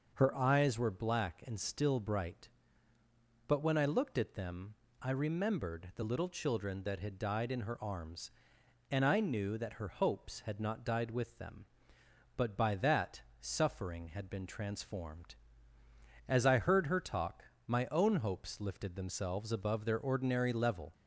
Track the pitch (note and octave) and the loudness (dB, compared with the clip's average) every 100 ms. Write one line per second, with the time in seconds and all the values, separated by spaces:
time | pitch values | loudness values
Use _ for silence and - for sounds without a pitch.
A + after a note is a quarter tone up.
0 | _ - C3+ C#3 C3 C#3 C#3+ A2+ A#2+ F#2+ | _ 2 2 4 4 6 4 2 -2 0
1 | A2 A#2 F#2+ - - G#2+ - - D3 C3 | 0 2 0 -4 -8 -6 -6 0 2 2
2 | G#2 G#2 F2 - - _ _ _ _ _ | 0 0 -2 -8 -20 _ _ _ _ _
3 | _ _ _ _ - C#3+ D#3 D#3 C#3+ D3 | _ _ _ _ 2 2 4 4 4 2
4 | - - G#2+ - F2+ F2 G2 - _ _ | 0 0 -2 -2 -4 -6 -10 -14 _ _
5 | B2+ C3+ D3+ E3+ G#3 F#3 F#2 E2 F2+ - | -4 0 0 0 0 0 -2 -6 -10 -6
6 | A2 B2 F3+ - D3 A2+ G2 F#2+ G2 F#2+ | -2 -2 -2 -2 0 0 -2 -4 -4 -4
7 | G#2 G2 G#2 G#2+ A#2+ B2+ G#2+ A#2 G#2+ F#2 | -6 -4 -2 0 -2 -2 -4 -4 -4 -4
8 | D#2+ E2+ - - - _ _ _ _ C3+ | -6 -10 -14 -16 -20 _ _ _ _ 2
9 | C3+ G3+ G3+ A2+ G2 A2 A2 - G#2 - | 4 4 2 0 0 -2 -6 -6 -8 0
10 | F#3+ G2+ - - - G2+ G#2+ A2+ A#2+ A#2 | 0 0 -6 -8 -6 -2 -2 -2 -2 -2
11 | A#2 A#2 A#2 - F2 E2+ - _ - - | 0 -2 -4 -6 -12 -12 -18 _ -20 -20
12 | - - - - A#2+ G2+ A2+ G2 C3 C#3 | -20 -20 -10 -2 -2 2 2 2 2 2
13 | F2+ - - - - - - - F#2 E2 | 0 -8 -20 -16 -8 0 0 0 -6 -4
14 | E2 F2+ G2 G2+ F#2 - G2+ G2+ - G2 | -8 -8 -6 -6 -6 -6 -4 -4 -6 -6
15 | D#2+ D#2+ E2+ - - - - - - - | -6 -10 -16 -20 -20 -20 -20 -20 -20 -20
16 | - - - C3 B2+ B2+ B2 F#3+ D3+ F3+ | -20 -18 2 4 6 6 6 4 4 -2
17 | - G2 E2+ - - _ - B2 B2+ D#3 | 0 -2 -2 -6 -20 _ -2 0 2 2
18 | G#3+ G3 A2 F#2 - - G#2 - F#2+ F2+ | 4 2 0 -2 -8 -4 -6 -4 -6 -4
19 | F#2 - F#2 F#2 G#2+ A2 G#2 A2 G#2+ A2+ | -6 -4 -2 -2 -2 -2 0 0 0 0
20 | C3+ C3 B2+ B2 B2 A#2 A#2+ F2+ D2+ - | 0 0 2 2 2 2 2 0 -8 -14